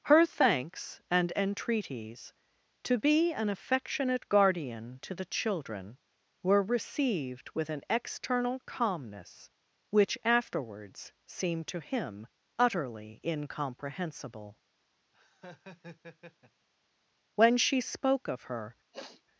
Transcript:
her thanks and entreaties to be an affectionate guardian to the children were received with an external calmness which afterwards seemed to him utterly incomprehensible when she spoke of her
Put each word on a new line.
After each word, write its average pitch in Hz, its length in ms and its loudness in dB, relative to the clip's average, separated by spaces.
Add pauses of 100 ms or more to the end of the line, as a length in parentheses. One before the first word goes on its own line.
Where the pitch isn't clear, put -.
her 320 220 8
thanks 165 760 0 (100)
and 175 240 2
entreaties 196 960 -4 (500)
to 247 140 2
be 302 340 4
an 214 180 -2
affectionate 254 800 -2
guardian 139 760 2
to - 100 -8
the 180 120 -6
children 117 720 -6 (440)
were 196 220 4
received 196 920 -2
with 160 160 -2
an 151 180 -4
external 247 800 -2
calmness 139 840 -4 (400)
which 208 320 4
afterwards 113 920 -2 (120)
seemed 165 420 -4
to 175 120 -6
him 120 460 -6 (320)
utterly 123 680 -2
incomprehensible 143 1300 -6 (2750)
when 233 200 8
she 254 240 2
spoke - 460 -2
of 131 160 -4
her 113 320 -8 (640)